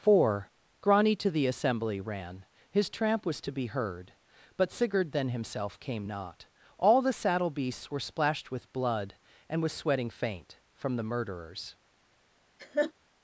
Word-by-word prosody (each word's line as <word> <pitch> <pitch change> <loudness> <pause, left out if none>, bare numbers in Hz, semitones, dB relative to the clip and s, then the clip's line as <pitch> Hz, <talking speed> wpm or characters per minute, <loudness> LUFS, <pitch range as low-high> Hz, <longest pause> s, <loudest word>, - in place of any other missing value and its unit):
Four, 110 - +6 0.3
Grani 210 +1 +7
to 200 - +2
the 155 -6 +2
assembly 115 -6 0
ran, 95 -2 -8 0.2
his 200 0 +3
tramp 220 -1 +1
was 165 -5 -2
to - - -5
be 135 -3 -3
heard; 95 -4 -5 0.4
but 185 -1 +3
Sigurd 195 -9 +1
then 135 -3 0
himself 110 -4 -5
came 110 -7 -5
not. 95 -4 -9 0.3
All 225 +8 +8
the 265 0 +3
saddle 180 -5 +2
beasts 135 -3 -5
were 140 - -2
splashed 150 +1 0
with 130 -1 -8
blood, 115 -6 -1 0.3
and 160 +1 0
was 160 -1 0
sweating 135 -6 0
faint, 110 -7 -6
from 130 -2 -3
the 115 - -2
murderers. 100 -8 -6
130 Hz, 150 wpm, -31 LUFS, 105-175 Hz, 0.4 s, All